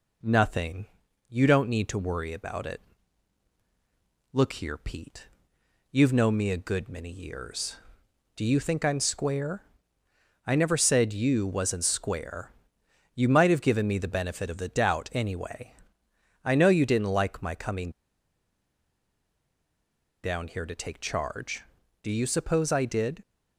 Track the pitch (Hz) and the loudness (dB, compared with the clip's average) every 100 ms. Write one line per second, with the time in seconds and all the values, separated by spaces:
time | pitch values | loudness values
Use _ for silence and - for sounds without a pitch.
0 | _ _ 113 113 107 - 85 87 104 _ | _ _ 2 4 4 0 -4 -8 -14 _
1 | _ _ _ 117 135 139 117 113 101 107 | _ _ _ 2 6 6 4 -2 -2 -4
2 | 90 85 82 80 - - - - _ _ | -2 -4 -6 -8 -8 -8 -8 -10 _ _
3 | _ _ _ _ _ _ _ _ _ _ | _ _ _ _ _ _ _ _ _ _
4 | _ _ _ 131 131 - 78 73 - 82 | _ _ _ 0 0 0 -8 -6 -8 -8
5 | 82 - - _ _ _ _ _ _ 127 | -14 -18 -20 _ _ _ _ _ _ 2
6 | 143 127 113 107 101 90 - 95 98 87 | 4 6 4 2 0 -2 -2 -4 -4 -12
7 | 85 90 87 - 62 - - - - - | -12 -12 -12 -12 -12 -8 -8 -10 -20 -20
8 | _ _ _ - 110 143 - 160 151 143 | _ _ _ -4 0 0 0 -2 0 0
9 | - - 143 139 147 190 _ _ _ _ | -2 -2 -4 -2 -4 -8 _ _ _ _
10 | _ _ _ _ - 139 165 160 - 131 | _ _ _ _ 0 2 2 2 4 4
11 | 110 104 123 123 98 95 95 90 - - | 4 0 2 2 0 0 -2 -2 -2 -2
12 | - 85 - 87 - _ _ _ _ _ | -4 -6 -6 -12 -12 _ _ _ _ _
13 | _ - 123 139 175 160 135 110 104 98 | _ 0 4 6 6 4 4 2 2 0
14 | 87 92 90 - 92 87 92 - 107 82 | -2 -2 -4 -6 -8 -6 -4 2 2 2
15 | - 127 107 90 - - - - _ _ | -2 -4 -4 -4 -8 -12 -16 -20 _ _
16 | _ _ _ _ 127 135 180 180 127 117 | _ _ _ _ 0 6 6 6 4 2
17 | 101 98 98 - 85 82 - 95 87 - | 2 0 0 -4 -8 -6 -6 -6 -8 -12
18 | _ _ _ _ _ _ _ _ _ _ | _ _ _ _ _ _ _ _ _ _
19 | _ _ _ _ _ _ _ _ _ _ | _ _ _ _ _ _ _ _ _ _
20 | _ _ 90 87 85 92 80 85 - 78 | _ _ -6 -6 -6 -10 -10 -10 -12 -10
21 | - 90 71 - - - - _ _ _ | -6 -4 -4 -8 -10 -12 -14 _ _ _
22 | 107 110 127 170 - 160 156 143 127 113 | -6 -2 -2 -2 0 0 0 0 0 -2
23 | 113 165 _ _ _ | -2 -6 _ _ _